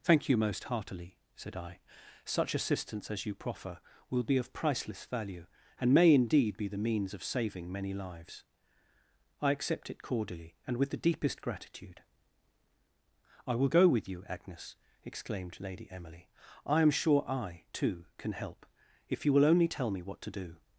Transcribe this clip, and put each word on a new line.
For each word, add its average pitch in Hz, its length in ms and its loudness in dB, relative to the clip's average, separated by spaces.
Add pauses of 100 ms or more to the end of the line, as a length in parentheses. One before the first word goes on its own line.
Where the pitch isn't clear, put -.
"Thank 160 240 4
you, 127 100 6
most 107 260 0
heartily," 95 540 -6 (180)
said - 200 -10
I. 87 240 -10 (460)
"Such - 300 -2
assistance - 560 -2
as 104 160 -4
you 101 80 -4
proffer - 440 -8 (300)
will 123 140 0
be 131 140 2
of 123 160 -2
priceless - 520 -2
value, 98 400 -6 (340)
and 123 140 4
may 170 180 10
indeed 127 460 4
be 104 100 -4
the 98 100 -4
means 104 360 0
of 95 100 -10
saving 95 480 -4
many 98 220 -4
lives. 90 520 -10 (1000)
I 143 100 2
accept - 380 -4
it - 120 -10
cordially, 95 520 -4 (120)
and 123 120 -4
with 135 120 0
the 131 80 -6
deepest - 440 -2
gratitude." - 600 -10 (1400)
"I 120 100 0
will 135 120 2
go 170 220 6
with 123 200 2
you, 90 200 -8
Agnes," - 480 -10 (280)
exclaimed 95 560 -6
Lady 95 300 -8
Emily; 85 380 -12 (360)
"I 156 180 2
am 156 100 6
sure 143 360 2
I, 107 440 -6
too, 92 340 -2 (120)
can 107 160 -4
help, - 340 -10 (400)
if - 180 -4
you 143 60 4
will 139 140 8
only 170 220 6
tell 135 260 -2
me 92 120 -4
what 92 200 -10
to 107 80 -8
do." 90 260 -8 (220)